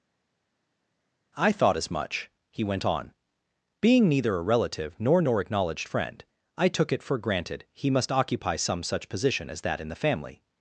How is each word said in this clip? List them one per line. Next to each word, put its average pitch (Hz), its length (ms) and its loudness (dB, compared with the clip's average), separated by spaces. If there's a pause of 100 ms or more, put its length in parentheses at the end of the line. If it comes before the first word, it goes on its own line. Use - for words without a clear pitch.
(1400)
"I 180 160 2
thought 101 240 4
as 80 140 -4
much," - 400 -6 (220)
he 113 120 -4
went 98 220 -2
on. 78 260 -2 (720)
"Being 233 260 6
neither 127 280 2
a 85 60 -2
relative 90 580 0
nor 143 200 4
nor 127 220 2
acknowledged 90 480 -2
friend, 82 340 -4 (360)
I 180 100 2
took 165 240 0
it 127 100 -2
for 143 140 -2
granted 95 560 -4
he - 180 -2
must 131 220 0
occupy 113 460 0
some 87 260 -4
such - 240 -4
position 101 420 -2
as - 120 -10
that 82 180 -2
in 78 80 -8
the 82 80 -8
family." 73 460 -4 (180)